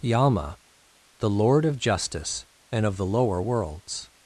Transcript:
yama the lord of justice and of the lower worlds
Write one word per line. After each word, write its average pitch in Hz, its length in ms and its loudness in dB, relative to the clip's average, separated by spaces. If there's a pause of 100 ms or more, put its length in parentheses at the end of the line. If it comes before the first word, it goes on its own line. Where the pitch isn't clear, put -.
yama 113 540 2 (600)
the 110 100 0
lord 117 340 4
of 151 140 0
justice - 720 -4 (240)
and 110 140 0
of 101 100 0
the 95 100 -2
lower 101 360 0
worlds 92 720 -6 (140)